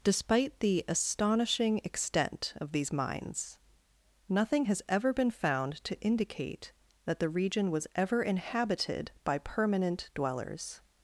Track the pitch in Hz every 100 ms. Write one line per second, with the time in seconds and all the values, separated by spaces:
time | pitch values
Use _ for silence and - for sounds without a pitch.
0 | 208 196 - 226 269 - 208 180 - 165
1 | - - 208 226 233 - 226 220 - -
2 | - 165 143 - - - 147 151 139 143
3 | 131 - - - - - - _ _ _
4 | _ _ - 190 220 294 254 196 - 190
5 | 262 262 247 - 160 135 131 156 - -
6 | 208 233 208 - 143 - - _ _ _
7 | - 165 165 170 190 214 196 156 - -
8 | 190 240 - 185 - 233 233 180 - -
9 | - - - 143 - - 214 196 180 175
10 | - - 135 127 - 101 - - _ _